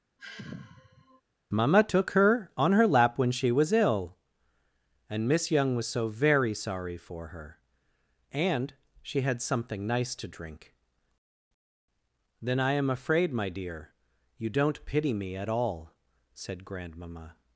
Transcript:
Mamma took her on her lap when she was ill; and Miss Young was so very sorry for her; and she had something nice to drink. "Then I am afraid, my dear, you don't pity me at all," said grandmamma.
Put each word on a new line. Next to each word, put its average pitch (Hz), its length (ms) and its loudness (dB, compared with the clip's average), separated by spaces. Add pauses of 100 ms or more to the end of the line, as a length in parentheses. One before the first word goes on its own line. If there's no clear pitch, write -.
(1500)
Mamma 143 300 6
took 185 280 0
her 202 440 4
on 160 160 2
her 220 160 6
lap 123 300 4
when 123 120 2
she 123 220 0
was 156 220 4
ill; 117 420 2 (960)
and 110 180 -2
Miss 165 240 0
Young 139 240 2
was 117 100 -2
so 113 220 -2
very 123 460 2
sorry 92 420 -6
for 82 320 -12
her; 78 300 -14 (720)
and 143 420 -2 (300)
she - 180 -2
had 127 220 -2
something 110 440 -4
nice 123 300 -2
to - 120 -10
drink. 80 460 -14 (1700)
"Then 127 180 0
I 131 140 0
am 139 160 0
afraid, 156 460 0
my 104 160 -2
dear, 87 420 -10 (460)
you 110 100 -6
don't 143 380 0
pity 151 260 0
me 98 240 -4
at 101 140 -4
all," 104 420 -2 (420)
said 92 300 -10
grandmamma. 85 720 -12 (200)